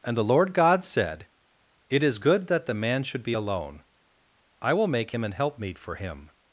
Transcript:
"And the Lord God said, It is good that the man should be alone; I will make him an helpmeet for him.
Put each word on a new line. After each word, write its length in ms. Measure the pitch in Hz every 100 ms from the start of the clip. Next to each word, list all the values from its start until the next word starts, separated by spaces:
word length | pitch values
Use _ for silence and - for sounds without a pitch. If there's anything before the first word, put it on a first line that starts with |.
"And 140 | - 117
the 60 |
Lord 300 | 107 135 190
God 300 | 185 165 185
said, 440 | - - 87 78 - _ _ _ _ _ _
It 140 | 139
is 160 | 147 110
good 300 | 135 190 185
that 200 | 170 -
the 80 |
man 280 | 107 113 131
should 200 | 135 123
be 120 | 113
alone; 520 | 117 101 95 73 78 _ _ _ _ _ _ _ _
I 140 | 120
will 140 | 175 214
make 240 | 120 113
him 140 | 117
an 80 | 110
helpmeet 460 | 92 143 - 101 87
for 180 | - 82
him. 360 | 95 71 76 _ _